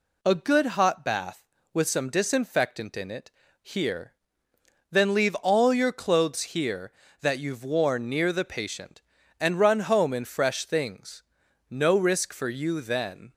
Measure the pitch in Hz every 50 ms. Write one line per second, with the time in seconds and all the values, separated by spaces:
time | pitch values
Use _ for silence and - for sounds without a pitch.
0 | _ _ _ _ _ 190 190 170 _ - 285 302 294 254 180 196 190 185 - -
1 | 139 131 110 98 92 92 - - _ _ _ _ _ _ _ 165 156 - - 156
2 | 131 131 127 180 202 - - 262 240 - - 156 127 - _ - 110 104 - 107
3 | 95 92 107 131 _ - _ _ _ _ _ _ _ - - 196 160 117 92 85
4 | 92 - _ _ _ _ _ _ _ _ _ _ _ _ _ _ _ _ - 196
5 | 202 202 202 208 208 208 175 - - 185 196 220 240 254 254 247 254 254 247 -
6 | - - 175 165 165 156 139 - - - - 175 147 120 101 90 92 98 _ _
7 | _ _ _ _ - 147 135 131 143 139 131 113 123 131 151 165 160 143 127 120
8 | 117 120 131 151 165 180 175 175 180 - - 127 107 101 - - 92 - _ -
9 | _ _ _ _ _ _ _ _ 156 165 175 175 208 208 220 220 190 170 226 214
10 | 175 139 127 123 123 - - - 139 131 - - - _ 165 160 139 113 92 -
11 | - - - - _ _ _ _ _ _ _ _ _ _ 123 131 147 160 185 202
12 | 185 180 151 - - _ - - 139 120 120 135 147 165 165 156 127 110 120 127
13 | 117 98 92 95 104 127 _